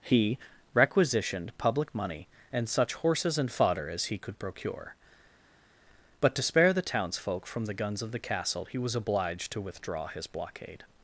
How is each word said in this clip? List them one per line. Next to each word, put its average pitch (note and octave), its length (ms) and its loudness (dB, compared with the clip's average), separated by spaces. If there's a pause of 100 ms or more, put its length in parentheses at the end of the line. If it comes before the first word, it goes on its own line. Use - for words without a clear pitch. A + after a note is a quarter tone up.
He A#2 360 4 (340)
"requisitioned" A#2+ 840 4
public B2+ 340 2
money, F2 340 -4 (240)
and A#2+ 160 -2
such - 280 0
horses - 420 0
and C3 140 0
fodder F2+ 360 2
as E2+ 180 -4
he G#2+ 120 -4
could - 220 -10
procure; - 560 -8 (1200)
but C3+ 140 4
to C3+ 80 -2
spare F3 320 4
the F3+ 80 0
townsfolk F#2 640 -2
from A#2 180 -4
the G#2 100 -4
guns G#2 280 -4
of A2 100 -6
the A#2 80 -6
castle F2+ 460 -4
he - 120 -6
was B2 160 -2
obliged G2 580 -2
to G#2 100 -6
withdraw E2+ 460 -6
his E2 180 -8
blockade. - 580 -10 (200)